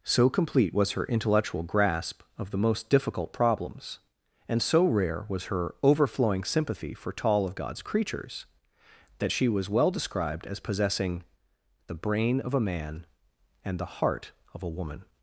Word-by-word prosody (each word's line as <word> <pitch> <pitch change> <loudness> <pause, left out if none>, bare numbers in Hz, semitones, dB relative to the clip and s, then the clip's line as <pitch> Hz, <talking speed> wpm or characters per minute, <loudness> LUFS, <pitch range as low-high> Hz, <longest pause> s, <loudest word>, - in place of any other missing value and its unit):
So 125 0 +5
complete 135 - +2
was 100 0 +3
her - - -2
intellectual 105 -6 +1
grasp 95 -2 0
of 95 - -7
the - - -3
most 110 +2 +1
difficult 140 -1 +2
problems, 120 -2 -1 0.5
and 115 0 0
so 165 +8 +5
rare 95 - +1
was 95 -2 -4
her 90 -4 -3
overflowing 135 -9 +4
sympathy 125 - -2
for - - -8
tall 105 -2 +2
of 95 +1 -6
God's - - -7
creatures, 215 0 -3 0.7
that - - 0
she 125 - +2
was 100 -4 -1
well - - +4
described 80 +3 -3
as 100 - -7
possessing 95 -4 -1 0.6
"the - - -7
brain 110 +8 +1
of 135 +1 -4
a 135 - +3
man 85 -5 -4 0.6
and 95 -2 -3
the 90 -1 -8
heart - - -1 0.2
of 85 - -12
a 90 - -3
woman." 80 -3 -8
105 Hz, 160 wpm, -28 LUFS, 90-120 Hz, 0.7 s, So